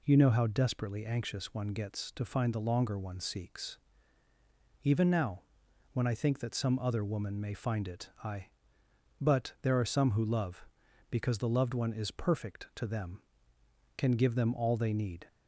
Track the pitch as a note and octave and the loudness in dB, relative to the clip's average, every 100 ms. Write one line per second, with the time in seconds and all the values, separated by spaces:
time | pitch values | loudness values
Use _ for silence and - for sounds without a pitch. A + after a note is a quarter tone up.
0 | - C#3+ C3+ A2+ A#2 G#2 B2+ - G#2 G#2 | 6 8 8 6 2 2 0 0 -6 -6
1 | G#2+ A#2+ G#2+ G2 - A2 G2+ G2+ G#2 - | -4 -4 -4 -8 -8 -6 -4 -4 -6 -8
2 | - - A#2+ C3+ A#2+ A2 A2 A#2 A#2 G2+ | -12 -8 -4 0 0 0 0 0 0 -2
3 | F#2+ F#2 - G2 F2+ - - - _ _ | -6 -8 -8 -8 -10 -12 -14 -14 _ _
4 | _ _ _ _ _ _ _ _ C#3+ C#3+ | _ _ _ _ _ _ _ _ 0 4
5 | F3+ F3 B2 F#2+ _ _ _ _ _ C3 | 4 4 0 -4 _ _ _ _ _ -2
6 | B2 A#2 D3 C3+ A2+ - C3 C3 B2+ A#2 | 0 2 0 0 -4 -2 0 2 0 0
7 | G2+ G#2+ G#2 G2+ G#2 G2+ B2 A2 F#2+ F2 | -2 -2 -2 -4 -6 -4 -2 -2 -4 -8
8 | - - A2 G2+ F#2 _ _ _ _ _ | -16 -10 -8 -8 -10 _ _ _ _ _
9 | _ _ C#3 C3+ - - C3+ B2+ A#2+ C#3+ | _ _ 2 2 0 -4 0 2 2 2
10 | C3+ G#2 A2 A2+ F#2+ - - _ _ _ | 2 2 0 -2 -2 -10 -20 _ _ _
11 | _ A#2+ - A2+ A#2+ A#2+ B2+ B2 A#2 A2 | _ -2 0 0 0 0 0 0 -2 -2
12 | G#2+ - - E3 A2 - - - A2 A2 | -6 -2 0 0 -2 -12 -18 -8 -6 -4
13 | F2 G2 _ _ _ _ _ _ _ - | -6 -12 _ _ _ _ _ _ _ -2
14 | C3 A#2+ B2+ A#2 A#2 A#2 A#2 A#2 A2+ G#2+ | 0 4 4 4 0 2 0 2 2 0
15 | G#2 E2+ - _ | -2 -6 -14 _